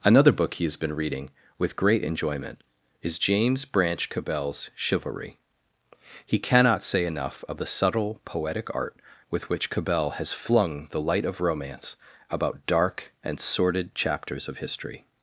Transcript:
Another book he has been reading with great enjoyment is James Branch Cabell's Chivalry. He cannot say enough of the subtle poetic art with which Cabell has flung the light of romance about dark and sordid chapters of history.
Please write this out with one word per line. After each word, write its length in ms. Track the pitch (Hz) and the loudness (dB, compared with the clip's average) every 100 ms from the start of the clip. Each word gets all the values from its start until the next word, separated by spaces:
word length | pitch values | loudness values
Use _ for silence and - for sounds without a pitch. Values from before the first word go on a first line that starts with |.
Another 280 | 101 120 147 | 8 8 8
book 240 | 95 82 | 6 0
he 80 | - | 0
has 140 | 82 - | -2 0
been 160 | 78 | -2
reading 360 | 76 76 67 69 _ _ _ | -2 -4 -4 -8 _ _ _
with 160 | 87 | -4
great 280 | - 98 110 | 2 2 4
enjoyment 600 | 78 78 80 71 65 - _ _ _ _ | 0 -2 -2 -2 -6 -12 _ _ _ _
is 160 | 85 82 | -6 -2
James 460 | - 101 117 131 | 2 2 2 0
Branch 440 | - 101 87 87 - | 0 0 2 0 -4
Cabell's 640 | - 82 78 71 - - | -4 -4 -4 -4 -6 -10
Chivalry. 600 | - - 90 69 50 - - _ _ _ _ _ - - - | -6 -2 -2 -2 -8 -12 -16 _ _ _ _ _ -20 -20 -20
He 140 | - 104 | -2 -2
cannot 440 | - 123 127 98 | 4 4 6 2
say 220 | - 95 | 0 0
enough 380 | 87 76 69 - - | 0 -2 -6 -8 -10
of 120 | - | -6
the 100 | 82 | -2
subtle 540 | - 95 113 104 110 | 2 2 2 -4 -6
poetic 500 | - 85 78 107 - | -8 -6 -4 -6 -6
art 220 | 64 64 _ - - _ | -6 -6 _ -20 -20 _
with 200 | 85 - | -6 -2
which 200 | 85 - | -4 -2
Cabell 420 | - 85 85 73 | -2 0 0 0
has 200 | - 78 | -2 -4
flung 560 | - - 117 90 73 76 | -2 2 4 4 -2 -6
the 100 | 78 | -2
light 240 | 78 87 | 0 0
of 160 | 90 90 | -2 0
romance 560 | 87 78 69 67 - - - - _ | -2 -2 -6 -10 -12 -12 -20 -20 _
about 340 | 82 78 - | -2 -2 -2
dark 480 | - 85 90 - - _ | 0 2 2 0 -18 _
and 160 | - 73 | -8 -2
sordid 520 | - - 92 90 87 | 0 2 2 0 -4
chapters 540 | - 85 76 - 69 - | -4 -2 -2 -6 -8 -8
of 120 | 67 | -6
history. 440 | 71 - - - _ _ | -6 -6 -8 -12 _ _